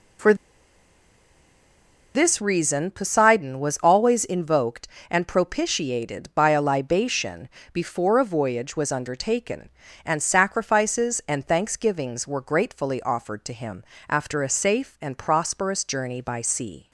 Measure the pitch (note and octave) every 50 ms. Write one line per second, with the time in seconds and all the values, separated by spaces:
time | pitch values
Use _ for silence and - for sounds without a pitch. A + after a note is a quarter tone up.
0 | _ _ _ - - G#3+ G#3+ - _ _ _ _ _ _ _ _ _ _ _ _
1 | _ _ _ _ _ _ _ _ _ _ _ _ _ _ _ _ _ _ _ _
2 | _ _ _ C4+ E4 F4 - - G#3 G3+ F#3+ F3 D#3+ - D3 C#3+ D#3+ F#3+ - -
3 | G3+ - - A3+ G#3+ A3 A3+ G#3 D3+ C3 C3 C3 C#3+ D3 D3 - - E3+ F3+ G#3
4 | A3+ A#3+ B3 A3+ - - F3+ F3+ E3+ D3 D#3+ C#3+ B2 A#2 - - - - - -
5 | - - - F3 F3 - - F#3 F3 - - - E4 E4 - - E3 C3 B2 A#2+
6 | A#2 - G2+ F#2 - - _ D#3 D3+ D#3 D3+ D3 D3 C#3+ C#3 C#3 C3+ C3+ E3+ F#3
7 | A#3 B3 - - - G2+ F2 E2+ C3 - _ - - - _ E3+ E3+ - - -
8 | F3 F#3+ A3 B3+ C#4 G3+ F3 D#3 C#3+ C3 A#2+ A#2 A#2 - - D#3+ D3 C#3 C#3+ C3
9 | B2 B2+ B2+ - - A3 A3+ B3 _ - - D2 A1 - _ _ - - - -
10 | - - D#3+ D3+ - - - F#3 F#3+ G3+ - A#3 A3 - A3 G#3+ G#3+ A3 - A#3+
11 | A#3 A#3+ A#3 - _ - D3 C#3+ C3+ - E3+ E3 G#3 - - - - A3 G3 E3+
12 | C#3 B2 A#2 A#2+ - D3 C#3+ C3+ B2+ - D3 E3 A3+ B3 - - D3 C#3 C3+ A#2+
13 | - B2+ B2 A#2 - - G#2+ G#2 _ - A#2+ A2 B2 A2 F#2+ F#2 - _ - -
14 | - - - D3+ - - - D3 C#3 C3 - - - G3 G#3 B3 C4+ - _ _
15 | - C#3+ B2+ - - - D#3 D#3+ E3+ - - - F#3+ F#3+ G3 - - - - C3+
16 | C3 B2 B2 B2+ B2 B2 A#2+ A#2+ A#2 - - - C3 G#2 E2 - - _